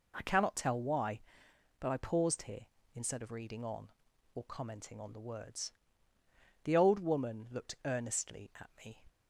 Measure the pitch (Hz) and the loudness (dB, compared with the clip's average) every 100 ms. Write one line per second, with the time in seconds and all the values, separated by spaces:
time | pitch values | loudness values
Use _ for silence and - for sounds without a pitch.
0 | _ - - 190 202 - 139 123 123 151 | _ -8 4 4 4 2 2 2 2 2
1 | 107 104 - - - _ _ _ 131 131 | 2 -2 -10 -20 -20 _ _ _ -2 -2
2 | - 170 165 - - 104 - _ _ 120 | 2 4 4 2 -4 -12 -14 _ _ -6
3 | 117 127 117 117 113 110 117 110 104 _ | -4 -4 -6 -8 -6 -6 -4 -6 -10 _
4 | _ _ _ 127 - - 117 104 - 107 | _ _ _ -10 -8 -6 -6 -6 -10 -10
5 | 107 110 113 113 107 - - _ _ _ | -10 -10 -8 -8 -8 -8 -8 _ _ _
6 | _ _ _ _ - _ - 165 190 202 | _ _ _ _ -20 _ 4 8 8 6
7 | 170 147 123 110 113 123 - - 143 123 | 2 2 0 -4 -8 -8 -8 -6 -2 -2
8 | 120 - - 101 101 - - - 107 113 | 0 -4 -4 -10 -14 -16 -18 -16 -18 -18
9 | - _ | -20 _